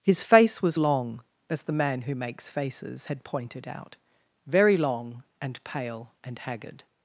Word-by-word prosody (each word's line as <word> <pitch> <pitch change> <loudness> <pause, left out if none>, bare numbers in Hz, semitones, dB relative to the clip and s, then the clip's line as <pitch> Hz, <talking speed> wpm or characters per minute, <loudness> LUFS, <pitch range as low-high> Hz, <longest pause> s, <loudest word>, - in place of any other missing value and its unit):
His 195 -3 +4
face 225 -2 +7
was 165 -2 +1
long, 130 -6 0 0.3
as 160 -3 -5
the 155 - -5
Man 140 -4 -1
Who 140 +3 -5
Makes 125 -2 -8
Faces 130 - -6
had 140 -3 -8
pointed 120 -5 -8
out - - -13 0.5
very 195 +6 +6
long, 120 -5 -4 0.2
and 130 -3 -8
pale, 120 -4 -8
and 125 -2 -12
haggard. 120 -4 -11
135 Hz, 160 wpm, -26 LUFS, 120-155 Hz, 0.5 s, face